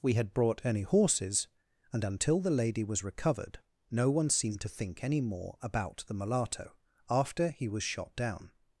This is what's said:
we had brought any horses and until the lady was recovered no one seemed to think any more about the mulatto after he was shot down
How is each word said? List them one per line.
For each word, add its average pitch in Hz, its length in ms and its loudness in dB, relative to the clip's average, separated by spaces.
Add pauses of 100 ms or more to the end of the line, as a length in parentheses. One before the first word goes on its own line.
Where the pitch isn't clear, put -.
we 131 120 4
had 107 200 0
brought 117 320 2
any 110 160 2
horses 101 640 4 (460)
and 113 100 0
until 107 360 2
the 185 120 0
lady 113 320 2
was 101 200 -2
recovered 101 560 -2 (300)
no 120 200 2
one 151 200 2
seemed 107 320 0
to 104 80 -4
think 92 340 -8
any 143 180 0
more 95 400 -4
about 104 460 -4
the 113 60 -6
mulatto 110 640 -4 (340)
after 139 420 0
he 135 160 -6
was 104 160 -4
shot - 320 -8
down 101 360 -4 (300)